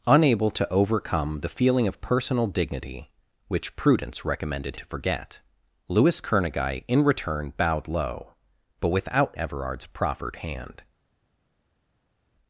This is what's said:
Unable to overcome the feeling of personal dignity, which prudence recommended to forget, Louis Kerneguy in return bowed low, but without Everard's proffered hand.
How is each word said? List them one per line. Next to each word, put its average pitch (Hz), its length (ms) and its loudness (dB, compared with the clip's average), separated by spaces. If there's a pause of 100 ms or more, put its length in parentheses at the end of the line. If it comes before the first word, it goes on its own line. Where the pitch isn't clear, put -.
Unable 123 440 6
to - 220 -2
overcome 92 680 0
the 82 80 -6
feeling 127 380 2
of 95 140 -2
personal 123 480 0
dignity, 71 640 -4 (380)
which - 260 -4
prudence - 480 2
recommended 71 540 -4
to - 100 -14
forget, - 540 -6 (480)
Louis 123 340 4
Kerneguy 71 640 0
in 135 160 4
return 76 540 0
bowed 80 300 0
low, 76 460 -4 (460)
but 87 100 0
without 95 460 0
Everard's 67 520 -6
proffered - 480 -4
hand. - 480 -10 (1700)